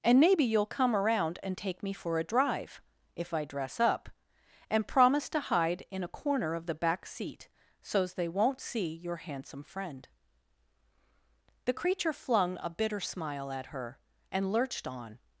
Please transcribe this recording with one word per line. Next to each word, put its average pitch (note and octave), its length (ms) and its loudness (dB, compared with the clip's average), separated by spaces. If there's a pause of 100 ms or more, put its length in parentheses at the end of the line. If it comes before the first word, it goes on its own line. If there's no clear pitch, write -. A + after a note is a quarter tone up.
And B3 160 8
maybe E4+ 240 6
you'll A3 220 4
come B3 300 0
around G3 480 2
and F#3 140 -2
take F#3+ 260 -4
me G3 100 -2
for E3 240 -2
a D#3+ 60 2
drive, G#3+ 580 -2 (340)
if E3+ 180 -4
I D#3 120 0
dress C#3 340 -6
up, - 300 2 (600)
and G#3+ 180 0
promise C4+ 420 4
to D#4 100 0
hide F3 520 0
in F#3+ 120 -4
a F3 40 -4
corner G#3+ 480 -2
of E3+ 100 -6
the E3+ 100 -2
back E3 300 0
seat - 440 -10 (320)
so's F#3 320 0
they F3 140 -2
won't G#3 340 0
see F3 320 -4
your E3+ 240 -6
handsome C#3+ 460 -8
friend!" D3+ 440 -8 (1600)
The B3 80 0
creature E4+ 400 -2
flung F#3 480 0
a E3+ 80 -4
bitter G#3 300 -4
smile C#3+ 520 -6
at C3+ 160 -6
her, B2 320 -8 (320)
and F#3+ 200 -2
lurched A#3+ 360 -2
on. A#2+ 320 -10 (220)